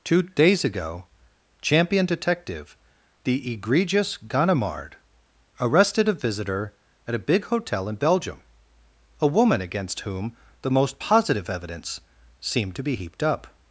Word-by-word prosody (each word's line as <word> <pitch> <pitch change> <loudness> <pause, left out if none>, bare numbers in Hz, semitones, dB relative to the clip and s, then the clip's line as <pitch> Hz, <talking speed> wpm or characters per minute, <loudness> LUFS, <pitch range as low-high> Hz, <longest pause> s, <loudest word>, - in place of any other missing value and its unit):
Two 175 +2 +3
days 180 +1 +4
ago, 90 -2 -5 0.6
champion 175 +5 +4
detective, 170 - -3 0.5
the 125 -1 -1
egregious 185 - +1
Ganimard, 145 - 0 0.7
arrested 200 - +4
a - - +4
visitor 105 - -4 0.3
at 120 - -2
a - - -2
big 190 - +1
hotel 215 - -2
in 105 - -5
Belgium, 160 - 0 0.8
a - - +4
woman 220 - +4
against 95 0 -5
whom 100 +3 -7 0.3
the 130 - -2
most 135 +1 +2
positive 210 - +2
evidence 85 -3 -7 0.4
seemed 100 - -2
to 135 - -6
be 145 -2 -1
heaped 90 -8 -8
up. - - -2
130 Hz, 130 wpm, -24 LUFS, -, 0.8 s, days